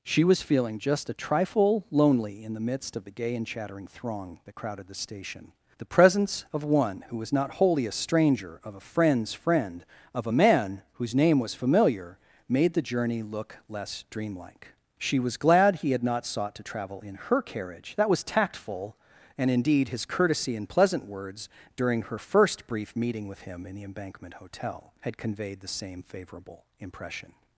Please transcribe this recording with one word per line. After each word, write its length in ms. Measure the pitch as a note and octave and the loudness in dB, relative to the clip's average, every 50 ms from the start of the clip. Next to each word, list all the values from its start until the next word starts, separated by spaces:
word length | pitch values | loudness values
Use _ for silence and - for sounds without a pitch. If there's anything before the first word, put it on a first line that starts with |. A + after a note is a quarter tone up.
| _ | _
She 200 | - - D#3 D#3+ | 0 2 4 6
was 180 | F3+ F#3 - | 6 4 2
feeling 380 | - - D3+ C3 A#2+ A2+ A2 G#2+ | 2 0 0 0 0 -2 -6 -6
just 300 | - C#3 D3 C#3 - - | -2 -2 -2 -2 -4 -10
a 60 | A2+ | -10
trifle 720 | - - - D3+ D#3 F#3 - - A3+ G3+ G3+ A3 G#3+ - _ | -10 -4 -2 0 0 0 0 2 2 2 4 2 0 -4 _
lonely 520 | D#3 C#3+ D3+ D3 C3+ A#2+ A2 G#2 G2 G#2 A2 | 4 4 6 6 6 4 0 -4 -10 -12 -10
in 100 | A2 A2 | -10 -6
the 60 | G#2+ | -4
midst 360 | A2 A#2+ C3 C3+ - - - | -4 -4 -4 -4 -8 -10 -10
of 80 | A#2 F#2+ | -10 -12
the 80 | G2+ | -10
gay 240 | G2 - A#2 A#2 B2 | -10 -6 -6 -4 -4
and 100 | A#2 A2+ | -4 -6
chattering 420 | - - A#2 G#2+ G2+ G2 G2 F#2+ | -6 -6 -8 -8 -10 -10 -14 -16
throng 520 | - - - - A#2+ A2 G2+ F#2+ F2+ E2+ E2 _ | -16 -16 -10 -8 -8 -6 -6 -10 -12 -16 -18 _
that 100 | G#2 - | -20 -14
crowded 320 | - - A2 G#2 G2 F#2+ | -10 -8 -8 -8 -10 -14
the 80 | F2+ G2 | -14 -12
station. 560 | - - - G#2+ G2 F#2 - - F#2+ F#2 F2+ _ _ _ _ _ | -12 -12 -10 -12 -12 -12 -12 -12 -14 -16 -20 _ _ _ _ _
The 80 | _ A#2 | _ -14
presence 600 | _ - - F3 F#3+ F3 G3+ G3+ - - - - _ - | _ 8 10 10 10 8 4 0 0 -2 -10 -10 _ -8
of 100 | D3+ D3+ | -6 0
one 420 | D3 D3+ D3 B2+ G#2 F#2+ - - - | 2 4 4 4 2 -2 -6 -10 -10
who 80 | A#2+ | -8
was 140 | A2+ A2 - | -8 -2 0
not 240 | C#3+ C#3 C#3 C3+ - | 0 0 0 -2 2
wholly 300 | - F#3+ F#3 E3+ D3 A#2+ | 2 4 4 4 2 0
a 60 | G#2 | -2
stranger, 680 | - - - - E3 D#3+ D#3+ D3+ C3+ - F#2+ E2+ D#2+ - - | -4 -6 -4 0 2 4 6 4 4 2 -2 -12 -16 -14 -16
of 120 | G#2+ G2 | -14 -14
a 40 | F#2+ | -14
friend's 540 | - - - E3+ E3 D#3 C#3 A#2+ G#2+ G#2 - | -18 -4 0 2 4 4 4 2 -2 -4 -8
friend, 520 | - _ E3+ E3+ D#3 A2+ F#2 F2 F2 - _ - - - _ - | -4 _ 2 2 2 0 -2 -8 -12 -16 _ -20 -20 -20 _ -8
of 140 | B2+ A2 | -6 -2
a 60 | A#2 | 0
man 520 | A2 C3+ F#3 A#3 G3 C3+ G#2+ F#2+ G2 G2 _ _ | 4 6 6 6 6 4 2 -2 -8 -10 _ _
whose 220 | _ - B2 A2 A2+ | _ -6 -6 0 2
name 240 | C3+ D3+ E3+ D#3 C3+ | 4 4 6 4 4
was 160 | A#2 G#2 - | 2 -2 -6
familiar, 640 | - C3 B2+ D#3 G#3 A#3 D#3+ A#2 F#2+ F2+ F2 F#2 _ _ _ _ _ _ - | -2 0 4 4 6 6 4 2 -2 -8 -14 -16 _ _ _ _ _ _ 0
made 240 | B2 C3 D#3+ F3 | 2 2 2 2
the 100 | E3 - | 2 -2
journey 400 | B2 - B2 A#2+ A#2+ A#2 A#2 A2+ | -2 -2 -2 -2 0 0 -2 -4
look 340 | A2 G#2+ G#2+ G#2+ G#2+ - - - _ - | -6 -6 -6 -8 -8 -8 -14 -20 _ -10
less 360 | G#2+ G#2 G2 - - - - _ | -8 -8 -8 -8 -12 -14 -14 _
dreamlike. 640 | - A2+ G#2+ G#2 G2 F2+ F2 F2+ - _ - - _ _ _ _ _ _ | -8 -8 -6 -6 -8 -10 -12 -16 -20 _ -20 -20 _ _ _ _ _ _
She 200 | - - C#3+ C3 | -4 0 0 0
was 180 | B2 B2 A2+ | 0 0 -4
glad 400 | - - D#3 E3+ F3+ G3 G3+ F#3+ | 2 4 6 6 8 6 4 4
he 140 | D3+ - D3 | 2 -2 -2
had 120 | C3 B2 | 0 0
not 240 | A#2+ B2 A#2+ A#2+ - | 0 0 -2 -2 -4
sought 280 | - - A#2 G2+ G#2 _ | -6 -6 -4 -6 -6 _
to 60 | - | -12
travel 380 | G#2+ - - A2+ G2 F#2+ G2 F#2+ | -14 -10 -8 -8 -8 -8 -10 -12
in 140 | G#2 G#2 F#2+ | -12 -14 -14
her 280 | F#2+ - - A#3+ C#4 | -14 -2 0 0 0
carriage. 520 | - - - A2 F#2 F2+ E2+ E2+ - - - | 0 -4 -8 -8 -8 -8 -10 -14 -16 -8 0
That 120 | - G#3 A3 | 0 2 2
was 140 | F3+ - | 2 0
tactful, 760 | - - - A3 G#3 - - - - - G2 F2+ G2 G#2+ - _ _ _ _ - - _ _ | 0 0 2 2 2 2 -4 -12 -10 -8 -8 -8 -8 -10 -12 _ _ _ _ -20 -20 _ _
and 140 | - C3 C3 | 0 0 2
indeed 380 | B2+ B2 A#2+ D3+ D3+ C#3 C3+ G#2+ | 2 2 4 4 4 4 2 0
his 160 | C3 A2+ - | -4 -8 -6
courtesy 520 | - - - F3+ E3+ D3 - - C3+ A#2 | -6 0 0 2 2 2 0 -2 -4 -4
and 120 | G#2+ G#2 - | -6 -6 -2
pleasant 360 | - F3 G3 F#3 F#3 C#3+ G#2+ | 4 4 4 4 4 -4 -6
words 440 | G#2 G2+ F#2+ G2 F#2+ F#2+ A2 - - _ - - _ _ | -8 -10 -10 -10 -10 -12 -14 -18 -18 _ -20 -20 _ _
during 260 | - B2+ B2 A#2+ A2+ | -2 0 0 0 0
her 160 | G2+ - A#2 G#2 | -2 -4 -8 -10
first 480 | - - - G3+ G#3 - - - - | -8 2 6 6 6 6 2 -8 -8
brief 300 | - A#2+ G#2+ G#2 - - | -6 -6 -6 -6 -4 -4
meeting 320 | A2+ A#2 A#2+ A2+ A2 G#2 G2 | -2 -2 -2 -2 -4 -8 -10
with 120 | G2 - | -12 -12
him 260 | - G2 F2+ F2 F#2 | -12 -14 -12 -12 -12
in 80 | F#2+ F#2+ | -12 -12
the 100 | G2+ G2+ | -12 -12
Embankment 500 | G2 G2 G#2 G2+ F#2+ F#2 - F2+ F2 - | -12 -12 -10 -12 -12 -14 -16 -18 -18 -18
Hotel 580 | - G2 F2+ - - - A2+ F2 - - - _ _ | -18 -18 -18 -14 -8 -8 -8 -8 -10 -16 -20 _ _
had 160 | - B2 A2 | -10 -10 -8
conveyed 440 | - - A2+ G#2 G2+ G#2+ G2 G2 F#2+ | -6 -6 -6 -4 -4 -6 -8 -8 -10
the 80 | F#2+ F#2 | -12 -12
same 340 | - - G#2 F#2 F2+ F2+ | -10 -10 -10 -10 -12 -12
favorable 640 | F2+ _ - F#2+ F2+ - - E2+ F#2 - - - _ _ _ _ | -14 _ -14 -14 -14 -14 -16 -16 -16 -18 -20 -20 _ _ _ _
impression. 540 | G2+ F#2 - - F2+ E2+ - - - E2 _ _ _ _ _ | -14 -14 -12 -12 -12 -12 -12 -14 -16 -18 _ _ _ _ _